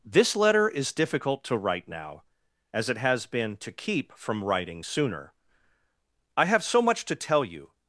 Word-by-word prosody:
"This 225 - +4
letter 215 0 +6
is 140 -9 -3
difficult 145 -4 -1
to 120 - 0
write 90 -4 -3
now 75 -2 -12 0.5
as 110 +2 -2
it 125 - 0
has 130 0 +1
been 110 -4 -4
to - - -11
keep - - -4
from 105 -2 -5
writing 90 -4 -2
sooner. 100 - -3 1.0
I - - +6
have 220 +3 +4
so 240 - +4
much 235 0 +2
to 165 - -3
tell 150 0 +2
you. 85 - -13
125 Hz, 175 wpm, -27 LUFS, 95-155 Hz, 1.0 s, letter